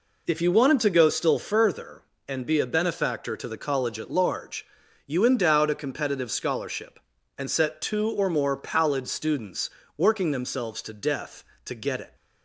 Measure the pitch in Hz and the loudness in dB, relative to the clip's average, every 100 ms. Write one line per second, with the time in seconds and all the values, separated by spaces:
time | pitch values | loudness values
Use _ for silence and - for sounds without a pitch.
0 | _ _ - 160 175 185 269 285 208 170 | _ _ -4 0 4 6 6 6 4 6
1 | 156 - 165 135 - 214 220 117 76 73 | 4 4 2 0 0 2 2 0 -12 -18
2 | _ _ - 131 123 156 127 160 175 - | _ _ -8 -6 0 0 2 0 0 0
3 | 139 113 - 110 123 110 - 139 123 110 | -2 -2 -6 -6 -6 -6 -2 0 0 -4
4 | 110 156 175 107 104 - - _ _ _ | -4 0 0 0 -8 -14 -14 _ _ _
5 | - 160 233 254 170 151 151 147 139 131 | -4 2 4 4 4 4 2 0 -6 -4
6 | 147 135 123 - 147 127 98 - - - | -2 -2 -4 -4 -2 -2 -4 -8 -12 -18
7 | _ _ _ - 135 - 156 - - 214 | _ _ _ -10 -6 0 0 -2 -4 -2
8 | 220 226 196 156 139 139 - 160 156 139 | -2 0 0 2 0 -2 0 2 2 0
9 | 127 - 156 143 104 87 - - _ - | -4 -4 -2 -2 -4 -8 -10 -12 _ 0
10 | 190 214 175 135 123 135 117 104 - 107 | 2 2 0 -2 -4 -4 -6 -8 -12 -4
11 | 143 131 85 - - _ - 117 131 127 | -2 -2 -6 -18 -20 _ -12 -6 -4 -4
12 | - _ _ _ | -10 _ _ _